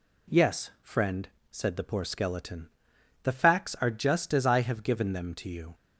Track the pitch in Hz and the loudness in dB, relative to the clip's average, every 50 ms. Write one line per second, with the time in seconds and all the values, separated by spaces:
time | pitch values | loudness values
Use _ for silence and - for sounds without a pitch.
0 | _ _ _ _ _ - 156 165 160 110 - - - - - _ _ - - - | _ _ _ _ _ 2 4 4 4 4 2 -6 -10 -12 -16 _ _ -2 0 0
1 | 104 98 92 95 98 - _ _ _ _ - - - 104 87 90 92 - - 101 | 2 2 0 -4 -6 -8 _ _ _ _ -10 -2 -2 -2 -2 -2 -6 -4 -4 -4
2 | 87 - - - 104 90 90 90 - - 90 82 82 - _ _ _ _ _ _ | -4 -4 -4 -2 -2 -2 -2 -6 -8 -8 -10 -10 -12 -14 _ _ _ _ _ _
3 | _ _ _ _ _ 131 127 - - 170 170 190 - - - - 127 123 110 110 | _ _ _ _ _ -4 -2 4 4 4 4 4 -2 -8 -4 -2 -2 -2 -2 0
4 | - 135 156 170 - - - 139 127 131 120 127 123 123 120 110 107 - 123 110 | 2 2 2 2 0 0 0 2 4 4 4 4 2 0 -4 -2 0 -2 0 0
5 | 110 98 95 90 87 87 85 - - 95 87 85 82 82 82 _ _ _ _ | 0 -2 -2 -4 -4 -6 -8 -8 -8 -8 -8 -8 -10 -12 -14 _ _ _ _